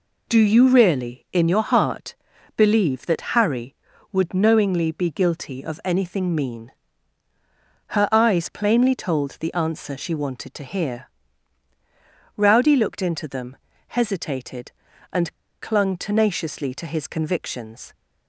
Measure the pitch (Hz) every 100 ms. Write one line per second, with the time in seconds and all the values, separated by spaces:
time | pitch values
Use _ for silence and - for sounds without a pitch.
0 | _ _ _ 226 214 226 254 254 208 135
1 | 120 123 _ 180 165 190 214 233 143 -
2 | - - _ _ _ - 214 220 175 127
3 | - - - 240 196 127 120 _ _ _
4 | _ 190 180 185 214 226 202 175 165 -
5 | 175 - 180 165 - 127 143 156 185 175
6 | 180 202 180 160 131 117 113 _ _ _
7 | _ _ _ _ _ _ _ _ _ 208
8 | 208 220 233 180 - - 208 233 254 254
9 | - 156 143 - 160 175 160 156 - 135
10 | - 156 143 127 - - 135 190 147 120
11 | - _ _ _ _ _ _ _ _ _
12 | _ _ _ - 208 226 254 285 214 -
13 | 180 160 156 131 123 131 _ _ _ -
14 | 240 185 - 131 - 127 - _ _ _
15 | - 185 170 _ _ _ - 214 196 180
16 | - 208 214 - 160 - 139 127 160 156
17 | - 165 156 180 - 127 110 113 - _
18 | _ _